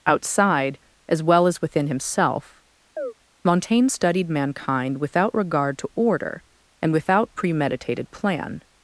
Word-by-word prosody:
Outside 140 -10 +3 0.3
as 165 -1 +1
well 170 +2 +6
as 180 -1 +1
within 160 -2 -1
himself, 130 -2 -2 0.8
Montaigne 220 +9 +4
studied 180 -8 +1
mankind 135 -3 -2
without 175 - 0
regard 150 -9 0
to - - -8
order 230 0 0 0.4
and 160 -1 +1
without 190 +8 +2
premeditated 140 - -2
plan. - - -4
165 Hz, 115 wpm, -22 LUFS, 140-185 Hz, 0.8 s, well